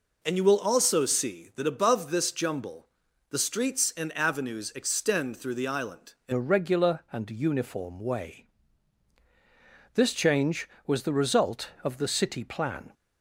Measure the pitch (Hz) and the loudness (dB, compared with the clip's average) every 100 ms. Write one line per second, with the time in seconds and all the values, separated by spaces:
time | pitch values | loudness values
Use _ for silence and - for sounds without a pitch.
0 | _ _ 156 185 190 202 190 247 247 170 | _ _ -2 4 6 6 4 4 4 4
1 | 135 - 127 87 82 - 147 135 202 247 | 2 0 -2 -8 -14 -4 -4 2 2 2
2 | 151 170 165 - 165 151 107 82 _ _ | 0 -2 -2 -2 -4 -4 -8 -14 _ _
3 | _ _ _ 143 - 208 262 262 - - | _ _ _ -4 -2 -2 -2 0 -2 -2
4 | 160 151 156 143 127 113 104 135 - - | -8 0 0 0 -6 -6 -8 -8 -4 -2
5 | - 190 131 113 131 123 131 139 117 87 | 0 0 -2 -6 -6 -4 -2 -2 -6 -10
6 | - _ - 123 123 196 175 180 175 160 | -20 _ -2 -2 2 2 2 2 4 2
7 | _ 120 107 110 160 139 120 101 90 90 | _ -8 -6 -2 0 0 -2 -6 -10 -8
8 | 113 120 82 - _ _ _ _ _ _ | -4 -4 -6 -16 _ _ _ _ _ _
9 | _ _ _ _ _ _ - - - - | _ _ _ _ _ _ -20 -20 -2 2
10 | 247 - 165 143 143 165 - - - 139 | 2 4 4 4 2 -2 -8 -12 -2 -2
11 | - 139 135 240 110 113 - - 147 131 | 0 0 2 2 2 -4 -12 -8 -8 -4
12 | 143 - - 123 - - 156 78 - _ | -4 0 -2 -4 -8 -6 -6 -6 -14 _
13 | _ _ | _ _